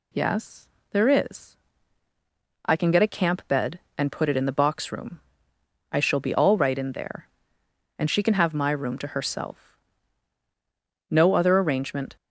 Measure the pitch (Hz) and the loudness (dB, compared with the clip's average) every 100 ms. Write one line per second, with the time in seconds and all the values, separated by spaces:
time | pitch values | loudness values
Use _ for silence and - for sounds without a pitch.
0 | _ - - 214 - - _ _ _ 202 | _ -4 -2 -2 -6 -20 _ _ _ 2
1 | 233 277 - - - _ _ _ _ _ | 4 4 0 -10 -20 _ _ _ _ _
2 | _ _ _ _ _ _ - 160 170 170 | _ _ _ _ _ _ -2 2 4 4
3 | 214 - 175 180 - 135 110 175 _ - | 2 2 0 0 0 0 0 -6 _ -4
4 | 143 - 151 135 135 143 147 - - - | -4 -2 -2 0 0 2 0 0 -10 -10
5 | - 170 _ _ _ _ _ _ _ 147 | -10 -16 _ _ _ _ _ _ _ -4
6 | - 143 131 - 160 208 135 131 135 - | 0 -2 0 2 4 4 0 0 -6 -8
7 | - - _ _ _ _ _ _ _ - | -10 -12 _ _ _ _ _ _ _ -4
8 | 156 - 202 190 170 151 143 147 135 - | -2 0 2 2 2 2 -2 -2 -4 -6
9 | 143 139 - - - - _ _ _ _ | -6 -6 -6 -8 -10 -12 _ _ _ _
10 | _ _ _ _ _ _ _ _ _ _ | _ _ _ _ _ _ _ _ _ _
11 | _ 156 175 175 180 185 175 131 135 143 | _ 4 4 4 4 2 2 -2 -4 -6
12 | - - _ | -8 -12 _